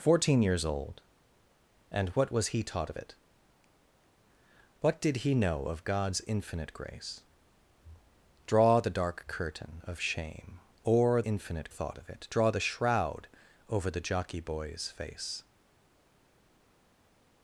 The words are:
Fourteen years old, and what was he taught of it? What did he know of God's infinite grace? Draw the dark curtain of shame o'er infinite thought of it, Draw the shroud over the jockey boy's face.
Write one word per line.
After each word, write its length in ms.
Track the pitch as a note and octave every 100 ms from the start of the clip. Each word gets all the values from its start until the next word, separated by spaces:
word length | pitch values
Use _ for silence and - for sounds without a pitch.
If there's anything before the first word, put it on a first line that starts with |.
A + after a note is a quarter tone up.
Fourteen 400 | D3+ E3+ - C3+
years 240 | G2+ F2+
old, 380 | D#2+ C#2+ C2+ - _ _ _ _ _ _ _ _ _
and 180 | G2+ F#2
what 220 | C3 C3+
was 160 | A#2+ G#2
he 160 | A#2
taught 260 | G#2+ F#2 D2+
of 80 |
it? 220 | - - - _ _ _ _ _ _ _ _ _ _ _ _ _ _ _ _
What 220 | D3+ -
did 160 | D#3+ B2+
he 180 | C#3
know 300 | C3 F#2+ D2
of 180 | C#2 E2
God's 380 | - G2+ G2 F#2
infinite 480 | - G#2+ - E2+ D2+
grace? 500 | - - - - - _ _ _ _ _ _ - - _ _ _ _ -
Draw 320 | A2 A2+ A#2
the 120 | A2
dark 340 | F#2 F2 - -
curtain 540 | - E2 - D#2 E2
of 160 | - E2+
shame 600 | - - D#2+ - - F#2 _ _ -
o'er 340 | A#2 A#2+ A#2+
infinite 480 | A2 G#2 - E2 -
thought 300 | - D2+ -
of 100 | -
it, 200 | - -
Draw 200 | A#2 A2
the 120 | G#2
shroud 680 | - - A#2+ A#2 D#2 - - - - _ -
over 220 | G#2+ F2+
the 100 | E2+
jockey 400 | - F#2 F2+ E2+
boy's 480 | D#2+ D#2 D#2 D#2 -
face. 560 | - D#2 - - - _ _ _ _ _ _ _ _ _ _ _ _ _ _ _ _ _ _ _ _